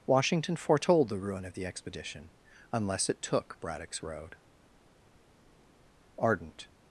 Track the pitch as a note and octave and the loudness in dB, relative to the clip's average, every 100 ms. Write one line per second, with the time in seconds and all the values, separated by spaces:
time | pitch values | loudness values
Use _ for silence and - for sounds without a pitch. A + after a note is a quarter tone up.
0 | - C3 C3+ E3+ D3+ E3 - D3+ - E3+ | 4 4 4 0 0 -4 2 4 6 6
1 | A#2 G2+ G2+ F#2+ F#2 F#2 F#2 - - F2 | 6 0 -4 -6 -8 -6 -8 -8 -10 -10
2 | - D2 D#2 - - - - A#2 G2+ F#2+ | -12 -14 -16 -20 -20 -20 -6 -2 0 0
3 | - - - C3+ - - F2 D#2 E2 - | -2 -2 0 -2 -2 -10 -8 -8 -10 -10
4 | D#2+ D#2 D#2+ - _ _ _ _ _ _ | -10 -10 -12 -18 _ _ _ _ _ _
5 | _ - _ _ - _ _ _ - _ | _ -20 _ _ -20 _ _ _ -20 _
6 | _ - A2+ G2+ D#2+ - - _ _ | _ 0 2 2 -2 -16 -20 _ _